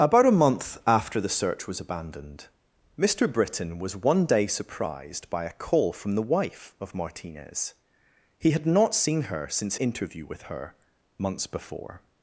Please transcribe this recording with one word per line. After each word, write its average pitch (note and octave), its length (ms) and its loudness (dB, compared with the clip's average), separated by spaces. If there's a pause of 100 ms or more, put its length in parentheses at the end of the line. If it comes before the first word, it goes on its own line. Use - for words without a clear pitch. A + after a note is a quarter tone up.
About A3+ 240 6
a C4 60 8
month D3 560 4
after - 340 2
the F#2+ 140 -2
search - 320 -2
was F#2 120 -8
abandoned D2+ 680 -10 (500)
Mister G3+ 300 2
Britton F#2 500 0
was F#2 260 -6
one E3 220 6
day G#2+ 220 4
surprised D#2 840 -6
by E2+ 160 -4
a E2 80 -8
call A2+ 400 0
from G2+ 220 -4
the A2 80 0
wife C#3+ 560 -4
of G2 160 -10
Martinez. E2 800 -8 (640)
He D#3+ 100 4
had D3+ 160 0
not F#3+ 300 4
seen D3+ 380 0
her D2 140 -6
since - 280 -4
interview G2 520 -4
with E2+ 240 -12
her C#2+ 240 -10 (460)
months F#2+ 260 -2
before. - 580 -12 (180)